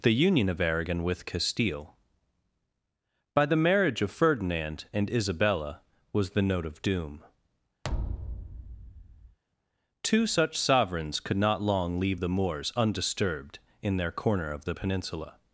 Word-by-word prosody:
The 120 +2 +5
union 160 - +5
of 90 - -3
Aragon 85 0 0
with 90 +1 -3
Castile 75 0 -1 1.4
by 145 0 +6
the 160 +1 +3
marriage 170 - +4
of 105 - +1
Ferdinand 90 - 0
and 100 -1 -1
Isabella 100 -8 0 0.3
was 100 -3 0
the 100 - +1
note 95 -3 0
of 80 0 -11
doom. 85 -7 -3 2.8
Two 225 0 +4
such 160 -4 +2
sovereigns 90 - +2
could 110 -3 -3
not 105 -1 +2
long 90 -4 0
leave 95 -1 -1
the 90 0 -2
Moors 90 -6 -1
undisturbed 105 -6 -1 0.2
in 100 -2 -1
their 85 -2 -1
corner 90 -6 -1
of 75 0 -8
the 90 - -3
peninsula. 95 +1 -5
95 Hz, 130 wpm, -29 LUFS, 85-110 Hz, 2.8 s, by